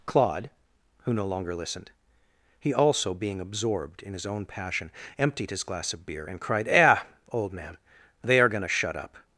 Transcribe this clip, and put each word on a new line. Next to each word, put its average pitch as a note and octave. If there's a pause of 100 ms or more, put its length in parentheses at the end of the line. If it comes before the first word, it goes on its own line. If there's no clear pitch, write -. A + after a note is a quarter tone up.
Claude, A2 (540)
who B2
no G#2
longer F#2
listened, F2 (680)
he C#3+
also C#3
being F#2+
absorbed G2
in G2+
his F2+
own G2+
passion, F#2 (260)
emptied C#3
his G2
glass F2
of E2+
beer D#2
and F2+
cried: A2
'Eh, D3+ (340)
old G2+
man, E2+ (460)
they B2+
are B2
going G#2
to E2+
shut -
up. - (220)